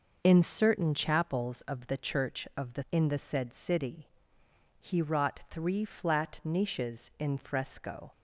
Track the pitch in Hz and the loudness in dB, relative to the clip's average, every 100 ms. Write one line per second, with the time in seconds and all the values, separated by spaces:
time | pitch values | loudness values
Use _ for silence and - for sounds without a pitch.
0 | _ _ 185 180 165 - 220 - 160 147 | _ _ 8 8 8 4 2 2 0 0
1 | - 156 - 127 123 123 - 131 120 135 | 0 0 0 -2 -4 -8 -8 -10 -6 -6
2 | - 143 131 - - - 127 - - 170 | -2 -2 -2 -6 -10 -8 -8 -8 -2 2
3 | 156 143 - 139 120 - - 175 131 - | 2 0 -2 -2 -2 -4 -2 0 -2 -8
4 | - _ _ _ _ _ _ _ - 175 | -20 _ _ _ _ _ _ _ -4 -2
5 | 151 156 143 - - 165 165 196 214 - | 0 0 0 -2 -14 -4 -2 -2 -4 -4
6 | 170 151 160 - 156 170 208 - 120 117 | 0 0 -2 -8 -4 -2 -2 -2 -6 -6
7 | - - 151 139 - 135 131 - - 82 | -12 -6 -4 -4 -4 -4 -4 -8 -10 -10
8 | - _ | -14 _